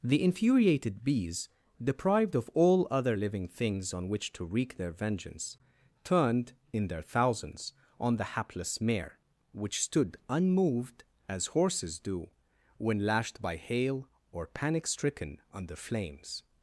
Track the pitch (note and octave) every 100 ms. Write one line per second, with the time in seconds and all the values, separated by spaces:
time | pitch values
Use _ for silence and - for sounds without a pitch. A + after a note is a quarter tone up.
0 | A#2+ D3 F3+ F#3 A3 C4 G#3 D3 A#2 G2+
1 | A#2+ C#3 E2+ E2+ - _ _ _ A#2+ C3+
2 | F#3+ G#3 A3 B2+ - D#3 F3 F#3 E3+ C3+
3 | B2+ G#2+ G2+ G2 F2+ - A#2 G2 F2+ F2+
4 | F#2 G#2 - - E2+ A2 B2+ - F2+ E2+
5 | G#2+ G2+ - D#2+ - - _ _ _ _
6 | - F3+ B2+ A#2+ A#2+ - _ A2 G2 E2
7 | - A#2+ B2 A2+ D2+ - - _ _ _
8 | A#2+ A2+ G2 - - F#2 E2+ - A2 A2
9 | - - _ _ _ G#2 G#2 - - E3
10 | G#2 - - C#3+ F#3 F#3 F3+ A#2+ B2 -
11 | - _ - F#2+ - - F#3 - F2 D#2
12 | G#2 F#2 D#2+ _ _ _ _ _ A2+ G#2
13 | G#2 A2 A2+ - - - - A#2+ C3 C3+
14 | C3 _ _ E2+ D#2+ - D3 D#3+ - -
15 | C#3+ - D2+ D2 _ G2 E2+ E2+ - A#2
16 | F2 C#2+ - - _ _